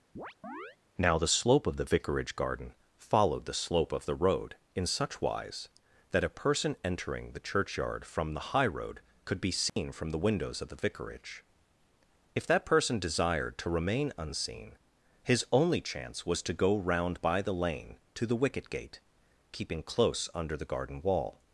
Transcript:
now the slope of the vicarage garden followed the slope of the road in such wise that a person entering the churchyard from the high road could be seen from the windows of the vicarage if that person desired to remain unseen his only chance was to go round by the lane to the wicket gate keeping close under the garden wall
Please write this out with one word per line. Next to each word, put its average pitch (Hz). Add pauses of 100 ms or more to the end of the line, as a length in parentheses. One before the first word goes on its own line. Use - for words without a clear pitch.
(1000)
now 85
the 82
slope 127
of 73
the 71
vicarage 71
garden 65 (240)
followed 82
the -
slope -
of 67
the 73
road 73 (200)
in 90
such -
wise 55 (460)
that 87
a 82
person 143
entering 65
the -
churchyard 62
from 78
the 71
high 135
road 58 (240)
could 95
be 95
seen -
from 80
the 80
windows 87
of -
the 78
vicarage - (920)
if -
that 180
person 143
desired 82
to -
remain 101
unseen 78 (500)
his 123
only 139
chance -
was 85
to 90
go 98
round 87
by 87
the 101
lane 76 (160)
to 117
the 120
wicket 120
gate - (540)
keeping 82
close -
under 80
the 73
garden 69
wall 82 (120)